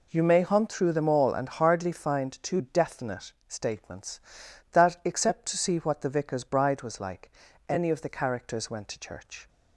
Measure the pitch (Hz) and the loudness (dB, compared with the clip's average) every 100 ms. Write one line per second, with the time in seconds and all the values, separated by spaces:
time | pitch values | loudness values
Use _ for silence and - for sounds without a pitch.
0 | _ 165 170 175 175 208 220 - 175 160 | _ 0 6 4 6 2 2 0 2 2
1 | 156 151 127 - 131 - 160 170 175 165 | 2 4 4 0 -6 2 4 4 0 -4
2 | 156 143 131 - - 185 127 175 160 - | -2 -2 -2 -8 -4 -4 0 0 0 -2
3 | 120 95 - _ _ - 123 107 - 92 | -8 -8 -10 _ _ -6 -4 -6 -10 -14
4 | - - - - - - _ 175 175 - | -14 -16 -20 -20 -20 -20 _ 6 6 4
5 | 175 - 220 - - - - 170 160 147 | -6 0 0 -2 -6 -4 -2 -2 -2 -2
6 | 139 147 139 131 - 135 139 139 120 - | -2 -2 -2 -8 0 2 2 0 -6 -8
7 | 98 90 - _ - _ - 170 170 151 | -10 -10 -18 _ -20 _ -4 -2 0 -2
8 | 143 - 135 123 - 117 - 110 101 - | -4 -4 -4 -4 -6 -8 -6 -10 -10 -16
9 | - - - - - _ _ | -14 -16 -16 -20 -20 _ _